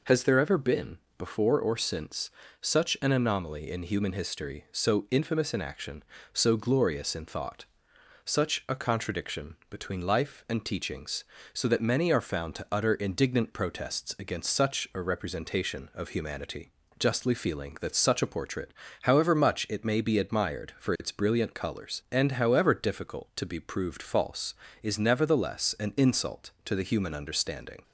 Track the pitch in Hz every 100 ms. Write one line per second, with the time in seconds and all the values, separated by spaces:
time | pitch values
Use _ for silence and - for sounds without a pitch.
0 | - 127 - 131 147 180 135 120 80 82
1 | _ _ - - 110 143 104 113 - 85
2 | 76 - - - - _ - 156 - -
3 | 135 135 117 101 82 76 78 90 85 101
4 | 101 92 85 - 71 73 - - - 104
5 | - 123 156 156 147 107 71 - - 73
6 | - - - - 120 113 117 135 104 71
7 | 71 - 82 80 69 - - _ _ _
8 | - - - - 151 - - 135 - 113
9 | - 90 - - 73 - _ 101 - 98
10 | 87 110 143 - - 117 - 92 - 67
11 | 67 - - - - - 120 113 113 131
12 | 175 135 - 90 82 - - 104 110 107
13 | 101 92 131 123 110 - 90 - 67 -
14 | - - 95 87 - - 135 - - 95
15 | 90 90 90 87 80 95 87 73 69 -
16 | 85 - 78 71 73 - - _ _ -
17 | 120 - 127 120 - 73 71 71 82 -
18 | - 123 - 85 73 - - - - -
19 | 120 139 160 156 139 - - 104 110 107
20 | 110 104 95 110 92 65 - - - 90
21 | - - 101 117 113 - 82 - - -
22 | _ 127 139 127 117 131 180 113 104 -
23 | 92 - - - 87 85 - 101 90 -
24 | - 104 - - - - - - 107 104
25 | 110 123 151 151 78 - - - 107 -
26 | 131 120 65 52 - _ - 95 92 110
27 | 92 76 73 - - 69 62 - _